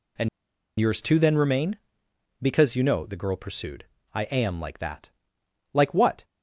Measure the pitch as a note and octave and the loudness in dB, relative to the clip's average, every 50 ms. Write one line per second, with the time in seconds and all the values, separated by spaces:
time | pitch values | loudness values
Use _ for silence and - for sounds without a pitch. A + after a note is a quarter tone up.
0 | _ _ _ - A2+ A2 _ _ _ _ _ _ _ _ _ A2 A2 A2 G#2+ - | _ _ _ -4 -4 -4 _ _ _ _ _ _ _ _ _ 0 0 0 0 -2
1 | - - D#3 D#3+ D#3+ D#3 D3+ D3+ D3 C#3+ C3 C3 D3 F3+ G#3+ _ _ _ _ _ | 0 2 2 4 4 4 4 2 2 2 0 0 -2 -4 -6 _ _ _ _ _
2 | _ _ _ _ _ _ _ _ B2 C3+ - - D3+ B2 - B2+ B2+ C#3+ A#2+ E2+ | _ _ _ _ _ _ _ _ -4 0 4 4 2 4 2 0 0 0 0 -2
3 | D#2 G#2+ G2+ F2 G2 G2 F#2+ - - F#2+ - - - D#2 C#2+ - - _ _ _ | -2 -8 -8 -6 -4 -4 -4 -4 -6 -12 -10 -10 -10 -10 -12 -14 -18 _ _ _
4 | _ _ _ A2 G#2+ - C#3 C3 A#2 G2 F2 E2+ D#2+ C#2+ - - - D#2 D2+ - | _ _ _ -8 -6 -2 -2 -2 -2 -2 -4 -6 -8 -10 -10 -8 -10 -10 -10 -12
5 | - _ _ _ _ _ _ _ _ _ _ _ _ _ - C#3+ C#3+ - - F3 | -18 _ _ _ _ _ _ _ _ _ _ _ _ _ 2 2 2 4 4 2
6 | A#3+ - - - - _ _ _ | 2 2 0 -4 -18 _ _ _